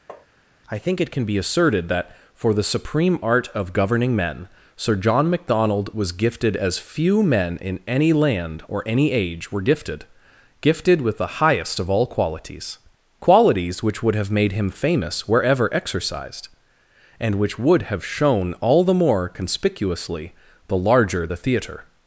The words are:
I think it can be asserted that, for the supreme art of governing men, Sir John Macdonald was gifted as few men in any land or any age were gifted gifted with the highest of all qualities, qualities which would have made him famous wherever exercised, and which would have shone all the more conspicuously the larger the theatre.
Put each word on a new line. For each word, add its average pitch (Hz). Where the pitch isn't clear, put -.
I 107
think 180
it 160
can 123
be 101
asserted 101
that, 90
for 113
the 101
supreme 160
art 120
of 92
governing 117
men, 85
Sir 110
John 113
Macdonald 110
was 98
gifted 107
as 90
few 196
men 95
in 95
any 147
land 95
or 101
any 127
age 87
were 101
gifted 95
gifted 160
with 110
the -
highest 131
of 95
all 113
qualities, 80
qualities 110
which 107
would 110
have 104
made 104
him 98
famous 135
wherever 120
exercised, -
and 104
which 101
would 139
have 95
shone 101
all 139
the 185
more 117
conspicuously 87
the 95
larger 95
the 85
theatre. 104